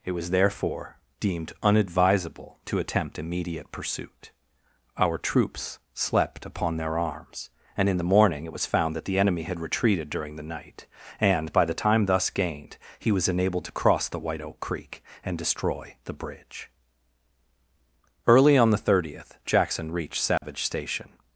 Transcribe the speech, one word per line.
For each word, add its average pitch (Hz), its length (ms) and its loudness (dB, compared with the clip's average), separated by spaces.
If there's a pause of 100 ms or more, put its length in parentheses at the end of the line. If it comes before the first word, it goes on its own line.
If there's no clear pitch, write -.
It 92 80 -6
was 87 200 -4
therefore 90 640 0 (220)
deemed 85 420 -2
unadvisable 92 1040 2
to - 140 -2
attempt 82 400 -4
immediate 85 520 -6
pursuit. - 600 -10 (680)
Our 82 220 2
troops - 580 -2 (160)
slept - 540 -2
upon 85 300 -4
their 80 200 -2
arms, 78 540 -6 (260)
and 98 100 2
in 95 100 0
the 87 60 -2
morning 87 420 4
it 80 80 -10
was - 120 -6
found 80 300 0
that 80 100 -6
the 95 140 0
enemy 92 240 2
had 87 160 -4
retreated 82 500 0
during 78 260 -6
the 78 80 -10
night, - 440 -12 (320)
and, 85 340 2
by 90 120 6
the 82 100 -2
time 107 320 2
thus 92 240 0
gained, 78 460 -4 (200)
he - 140 0
was 95 160 2
enabled 90 380 0
to - 60 -12
cross - 380 2
the 85 100 -6
White 80 220 -4
Oak 76 180 -12
Creek, - 440 -8 (200)
and 90 140 -4
destroy 78 580 -4 (100)
the - 80 -6
bridge. - 580 -12 (1500)
Early 135 320 8
on 113 140 6
the 107 60 4
Thirtieth 85 680 0
Jackson 85 460 0
reached 82 320 -4
Savage 78 400 -2
Station. - 480 -6 (240)